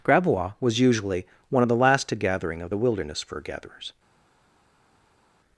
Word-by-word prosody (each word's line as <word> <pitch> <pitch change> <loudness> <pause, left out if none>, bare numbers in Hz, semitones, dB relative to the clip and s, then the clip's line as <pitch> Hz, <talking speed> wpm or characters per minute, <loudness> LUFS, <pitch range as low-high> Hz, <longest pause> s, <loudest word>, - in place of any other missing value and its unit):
Gravois 100 - +3
was 120 -2 0
usually 110 -8 +1 0.2
one 130 -2 +3
of 120 - +4
the 120 - +2
last 130 +2 +4
to - - -3
gathering 95 -5 -3
of 85 - -12
the 100 - -3
wilderness 100 -11 -2
fur - - -11
gatherers. - - -12
110 Hz, 150 wpm, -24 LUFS, 95-125 Hz, 0.2 s, of